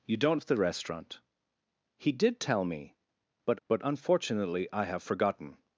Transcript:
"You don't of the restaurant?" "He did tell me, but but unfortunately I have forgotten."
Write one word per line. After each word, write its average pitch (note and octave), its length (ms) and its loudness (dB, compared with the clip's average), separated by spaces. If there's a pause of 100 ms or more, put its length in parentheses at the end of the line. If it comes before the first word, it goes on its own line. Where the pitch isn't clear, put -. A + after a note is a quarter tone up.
"You A2 120 -2
don't D3 240 2
of D3 120 -6
the C3 100 2
restaurant?" E2+ 640 -4 (760)
"He - 140 0
did G#3 300 2
tell G#2 240 2
me, D2+ 300 -6 (500)
but A#2+ 120 2 (100)
but A2 160 2
unfortunately G#2+ 880 0
I G#2 120 -2
have F2+ 180 -6
forgotten." F2+ 560 -2 (200)